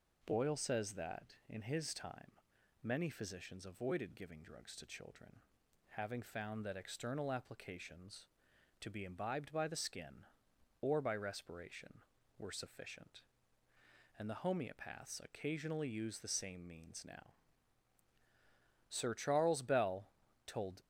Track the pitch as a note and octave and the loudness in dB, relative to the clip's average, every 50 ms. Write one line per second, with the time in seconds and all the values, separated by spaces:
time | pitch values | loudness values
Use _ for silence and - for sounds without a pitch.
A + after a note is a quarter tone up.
0 | _ _ _ _ - - - A2 C3 D3+ D3+ C#3+ - - C3 A2+ G#2+ G2+ G2+ F#2 | _ _ _ _ 0 4 4 6 6 6 4 2 4 4 4 4 4 2 -2 -2
1 | E2 E2 - - - - - - - - A2+ G#2+ G2+ A2 C#3+ E3 D#3 - - - | -2 -2 -2 -4 -8 -12 -20 -20 -12 -6 -6 -4 -2 0 0 0 0 0 -4 -4
2 | - F2+ - - - - - - _ _ _ _ _ _ _ _ - A2+ A#2+ D3+ | -4 -6 -8 -8 -12 -16 -20 -20 _ _ _ _ _ _ _ _ 2 2 4 4
3 | F3 D#3 - - A2+ F#2 F#2+ F2 - - F#2+ F#2 F2+ F#2+ F2 - A#2+ B2+ - F3 | 4 0 0 -2 -2 -2 -2 -6 -8 -8 -10 -8 -8 -10 -4 0 2 4 4 4
4 | A2+ F2+ D#2+ - G2 E2 E2 D#2 D#2+ F#2+ D#2+ A#1+ - - - - - - - - | 2 -2 -4 -8 -10 -8 -8 -12 -12 -12 -12 -12 -12 -10 -10 -10 -8 -8 -10 -10
5 | - - - - - - - - - _ _ _ _ _ _ _ _ - - - | -10 -12 -14 -16 -18 -18 -20 -20 -20 _ _ _ _ _ _ _ _ -8 -2 -2
6 | G#2+ G#2+ B2 B2 A#2 - - A2+ G#2+ G#2+ A2 A2 G#2 G#2 F#2+ F#2+ F#2 - - - | -2 0 -2 -4 -4 -4 -2 -2 -2 0 0 0 0 0 -2 -2 -4 -6 -6 -4
7 | - A#2+ C3 D3 C#3+ C#3 C3 B2 - - A2+ - - - F#2 F2 - - F2 F2 | -2 0 0 2 2 2 2 0 -2 -6 -12 -8 -6 -6 -6 -6 -6 -10 -10 -12
8 | F2+ G2+ - - - _ _ _ _ _ _ - - _ _ _ - A2+ G2 G#2 | -12 -12 -12 -14 -16 _ _ _ _ _ _ -20 -20 _ _ _ -8 -4 -4 -2
9 | G2 F#2 F2+ F2+ G2+ A2+ B2+ D3+ D3 C#3 D3+ D#3+ D#3 D#3 D#3+ - - - - F#2 | -4 -4 -2 -2 0 0 0 0 -2 0 0 2 2 2 2 0 -2 -2 -2 -4
10 | D#2+ C2+ C2+ - - - - _ _ _ _ _ - _ _ _ - C3 D3+ D3 | -8 -8 -10 -14 -18 -20 -20 _ _ _ _ _ -20 _ _ _ 4 6 6 6
11 | C#3 B2 G#2+ G#2 G#2 G2+ G2 - - - E2+ E2+ F2 - - - - - - A2+ | 6 4 2 2 2 0 -2 -4 -8 -8 -8 -8 -8 -8 -10 -10 -12 -12 -16 -18
12 | - _ _ _ _ _ _ - G#2+ F#2+ - - - - - - - - - - | -20 _ _ _ _ _ _ -8 -8 -6 -4 -6 -6 -8 -8 -10 -8 -8 -8 -10
13 | - - - - - _ _ _ _ _ _ _ _ _ _ - - - - - | -12 -16 -18 -20 -20 _ _ _ _ _ _ _ _ _ _ -20 -20 -20 -20 -20
14 | - - - - G#2+ G#2+ G#2+ - - F3+ F#3+ F3 C3 - - - - - - - | -20 -20 -10 -4 -2 -2 -2 2 2 4 4 4 2 -2 -4 -8 -8 -8 -8 -8
15 | - - - - - - - - - C#3+ D#3+ D#3 D3 D#3 D#3+ D#3 D3+ C3+ A2 G#2+ | -8 -8 -8 -8 -8 -12 -10 -2 0 0 0 2 0 0 0 2 2 2 2 2
16 | A2 A2+ G#2+ - - G#2 - - - F#2+ F#2 F2+ F2 F2 E2+ D#2+ E2 E2 - - | 0 0 -2 -4 -2 0 0 0 0 -2 -6 -6 -6 -8 -8 -10 -10 -10 -10 -10
17 | - - - - - - - _ _ _ _ _ _ _ _ _ _ _ _ - | -10 -8 -10 -10 -12 -14 -20 _ _ _ _ _ _ _ _ _ _ _ _ -20
18 | _ _ _ _ - _ _ _ - - - _ _ _ _ _ _ _ - - | _ _ _ _ -20 _ _ _ -20 -20 -20 _ _ _ _ _ _ _ -2 2
19 | - B2 A2 - - C#3+ C#3+ D3+ D#3+ E3 D#3+ C#3 B2+ A#2+ C#3 B2+ G#2+ F#2+ F#2 G2 | 2 2 2 2 4 6 8 8 10 8 6 6 4 6 8 8 8 8 4 0
20 | G2+ - _ _ - _ _ _ _ - - B2 G2+ F#2+ F#2 F2+ - | -4 -10 _ _ -20 _ _ _ _ -4 0 0 0 0 -2 -6 -14